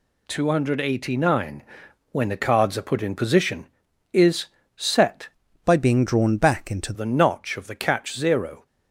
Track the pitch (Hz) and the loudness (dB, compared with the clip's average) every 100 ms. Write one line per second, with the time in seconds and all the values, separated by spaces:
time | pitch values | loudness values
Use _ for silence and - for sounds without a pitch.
0 | _ _ - - 147 156 139 139 139 127 | _ _ -10 -4 0 0 0 -2 -2 -4
1 | - 127 170 139 82 73 - - - _ | -4 0 2 2 -2 -10 -18 -20 -20 _
2 | _ 147 110 98 - 113 107 104 - 120 | _ -4 -4 -4 2 2 2 -2 -6 -4
3 | 101 95 113 175 - 85 - _ _ _ | -4 -4 2 2 0 -8 -14 _ _ _
4 | _ 196 175 165 - _ _ _ - - | _ 4 4 2 -12 _ _ _ -2 2
5 | 175 - - _ _ _ - 175 131 120 | 2 0 -20 _ _ _ 0 2 4 2
6 | 123 117 110 107 156 127 - 98 - 104 | 2 2 2 2 2 0 -6 -8 -6 -8
7 | 110 131 160 - - - 101 104 - 127 | -4 2 2 0 -10 -12 -12 -6 -2 -2
8 | - 123 160 143 82 78 _ _ _ | -6 -4 0 0 -2 -12 _ _ _